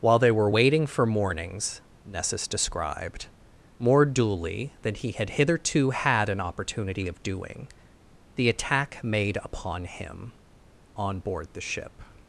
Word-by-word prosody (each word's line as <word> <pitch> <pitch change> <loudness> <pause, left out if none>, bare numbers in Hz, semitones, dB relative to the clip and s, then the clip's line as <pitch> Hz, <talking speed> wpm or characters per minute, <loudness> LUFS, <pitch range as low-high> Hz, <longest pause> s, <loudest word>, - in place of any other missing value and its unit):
While 115 0 +7
they 120 0 +6
were 110 -2 +3
waiting 135 +9 +5
for 135 -3 +1
mornings, 95 -3 -2 0.2
Nessus - - -2
described, - - -3 0.5
more 135 +5 +6
duly 110 - -1
than 110 -1 -3
he 110 +3 -6
had 105 -3 -4
hitherto 155 - +3
had 105 -4 +3
an 100 -1 -2
opportunity 95 +1 -5
of 90 +2 -9
doing, 95 -1 -8 0.7
the 125 -2 +3
attack 140 +3 0
made 105 -3 0
upon 90 0 -8
him - - -12 0.6
on 100 -2 -4
board - - -6
the - - -12
ship. - - -7
110 Hz, 135 wpm, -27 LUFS, 95-125 Hz, 0.7 s, While